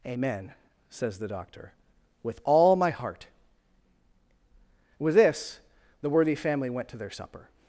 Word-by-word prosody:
"Amen," 125 -6 -5 0.4
says 100 -3 -7
the 110 - -7
Doctor; 100 -4 -13 0.5
"with 115 0 -8
all 165 +6 +7
my 180 -1 +2
heart!" 160 - -9 1.7
with 155 +2 -1
this 225 - +4 0.4
the 145 - -3
worthy 155 -1 +3
family 145 -4 -2
went 125 0 -6
to - - -15
their - - -10
supper. - - -16
140 Hz, 135 wpm, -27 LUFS, 115-160 Hz, 1.7 s, all